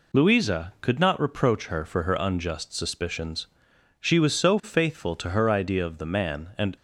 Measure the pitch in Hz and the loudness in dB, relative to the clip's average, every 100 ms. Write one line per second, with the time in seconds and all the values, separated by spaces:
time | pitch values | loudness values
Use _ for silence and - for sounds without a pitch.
0 | _ 131 170 240 139 82 87 _ - 123 | _ 4 6 4 2 -2 -6 _ -2 2
1 | 185 170 139 - 131 107 - 82 80 92 | 2 2 -4 2 2 2 -2 -6 -2 -2
2 | 85 90 95 90 85 78 - - 87 - | 0 0 0 -2 -2 -6 -10 -8 -8 -4
3 | 87 - 82 80 - _ _ _ _ _ | -6 -4 -6 -8 -12 _ _ _ _ _
4 | - 170 151 - 175 208 - 160 160 - | 2 4 4 2 2 2 0 0 0 -2
5 | 87 82 87 98 113 104 92 95 85 80 | -6 -4 -2 0 2 2 0 0 -2 -6
6 | 80 98 87 76 85 104 101 - | -4 -2 -2 -6 -10 -4 -4 -2